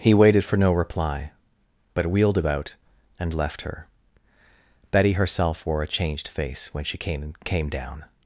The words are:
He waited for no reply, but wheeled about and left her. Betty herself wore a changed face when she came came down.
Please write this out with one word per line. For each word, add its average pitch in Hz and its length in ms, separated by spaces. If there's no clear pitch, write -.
He 110 140
waited 104 280
for - 140
no 95 160
reply, 78 560
but 85 160
wheeled 101 300
about 73 340
and 85 160
left 76 260
her. - 240
Betty 101 220
herself 90 520
wore 78 200
a 76 40
changed 78 400
face 67 440
when 73 120
she - 140
came 76 380
came 80 240
down. 67 360